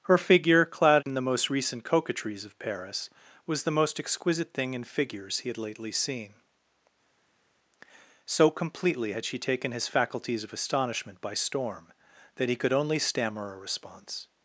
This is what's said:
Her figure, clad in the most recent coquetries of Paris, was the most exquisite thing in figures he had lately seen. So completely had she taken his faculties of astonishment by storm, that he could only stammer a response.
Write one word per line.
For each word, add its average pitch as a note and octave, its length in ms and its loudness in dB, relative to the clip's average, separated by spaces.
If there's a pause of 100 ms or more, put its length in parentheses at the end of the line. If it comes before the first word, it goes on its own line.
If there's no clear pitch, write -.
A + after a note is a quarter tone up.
Her F#3 120 8
figure, E3 480 6
clad D3+ 400 6
in C#3 80 -4
the C3 80 -2
most B2+ 300 0
recent C3 320 -2
coquetries A2+ 600 -2
of G#2 140 -18
Paris, G2 520 -8 (360)
was D#3 180 -2
the E3 80 0
most D#3 280 2
exquisite E3 520 -2
thing C3 220 -4
in B2 100 -6
figures G#2 560 -4
he B2 100 -6
had A2+ 100 -6
lately A2 320 -8
seen. A2 420 -4 (1900)
So D#3 240 6
completely D3+ 640 -4
had A2+ 120 -6
she B2+ 140 -6
taken B2+ 320 -2
his A#2+ 160 -6
faculties A#2+ 560 -2
of G#2+ 100 -12
astonishment A2+ 680 -4
by G#2 140 -8
storm, G#2 540 -6 (480)
that B2+ 140 -2
he B2 60 0
could B2 180 0
only D3+ 260 2
stammer G#2+ 560 -2
a - 20 -16
response. F#2+ 680 -12 (180)